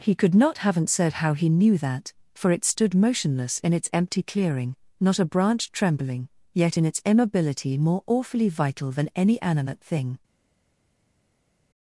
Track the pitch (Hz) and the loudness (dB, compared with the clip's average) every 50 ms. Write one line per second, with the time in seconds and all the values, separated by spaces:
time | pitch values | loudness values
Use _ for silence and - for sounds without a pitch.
0 | - 214 190 - - 180 170 208 269 311 320 - - 208 185 170 160 - - - | 2 0 2 2 2 4 6 6 4 4 0 0 -2 0 0 0 0 0 0 0
1 | 175 160 - - 160 156 147 147 175 160 160 170 202 220 208 156 147 135 127 131 | 0 0 0 0 -2 -2 0 2 2 2 4 4 4 4 4 2 0 -4 -4 -6
2 | - - _ - - _ _ - - 185 175 - - - - - 226 196 180 185 | -8 -14 _ -20 -20 _ _ -2 0 0 0 2 0 -4 0 0 0 2 2 2
3 | 208 240 247 - - 151 135 127 123 123 - - - 170 170 160 - - - 170 | 2 2 0 -2 -2 -2 -2 -2 -4 -6 -6 -4 -2 0 0 0 -2 -2 -2 -2
4 | 180 175 - 190 170 - - 202 190 170 143 131 123 123 131 _ - - _ _ | -2 -2 -4 -6 -6 -4 -4 -2 -2 0 -2 -2 -4 -6 -8 _ -18 -20 _ _
5 | 190 190 185 - 185 156 - 185 185 208 233 226 - - - - 208 180 156 139 | 0 0 2 2 0 0 0 0 2 2 0 -2 -4 -8 -4 -2 0 0 0 0
6 | 139 131 127 127 127 - _ - _ _ _ 180 170 170 - 175 160 160 - - | -2 -6 -6 -8 -8 -12 _ -20 _ _ _ 0 0 2 2 0 0 0 -2 -2
7 | - 202 214 233 247 208 - 185 165 147 135 - - 135 135 139 151 160 175 190 | 0 2 4 4 2 2 0 0 0 0 -4 -4 -4 -4 -2 0 0 0 0 -2
8 | _ - 233 247 254 - - 233 226 208 160 165 151 139 139 - 143 135 131 147 | _ -2 -2 -2 -2 -4 -2 0 0 0 0 -2 -2 -2 -2 -6 -8 -6 -2 -4
9 | 147 151 _ - 185 208 233 - - 180 165 151 135 131 - _ _ - 170 151 | -4 -4 _ 0 2 2 2 0 0 -2 0 0 -2 -4 -8 _ _ -6 -4 -4
10 | 127 127 127 - _ _ _ _ _ _ _ _ _ _ _ _ _ _ _ _ | -4 -4 -8 -10 _ _ _ _ _ _ _ _ _ _ _ _ _ _ _ _
11 | _ _ _ _ _ _ _ _ _ _ _ _ _ _ _ _ | _ _ _ _ _ _ _ _ _ _ _ _ _ _ _ _